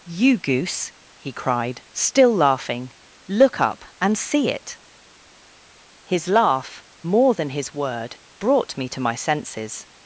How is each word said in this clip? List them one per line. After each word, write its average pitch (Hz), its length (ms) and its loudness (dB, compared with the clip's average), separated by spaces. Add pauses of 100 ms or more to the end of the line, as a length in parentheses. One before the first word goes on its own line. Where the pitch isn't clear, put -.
"You 208 340 2
goose," 143 560 -4 (220)
he - 160 -12
cried, 123 600 -2
still - 420 4
laughing, 131 600 0 (340)
"look 220 340 4
up 113 240 0 (140)
and 208 180 2
see 285 320 0
it." - 300 -8 (1200)
His 180 240 -2
laugh, 180 560 2 (200)
more 226 300 4
than 156 160 -2
his 135 240 -6
word, 123 440 -6 (220)
brought 247 380 0
me 127 120 -6
to - 100 -10
my 120 160 0
senses. 120 720 -6 (180)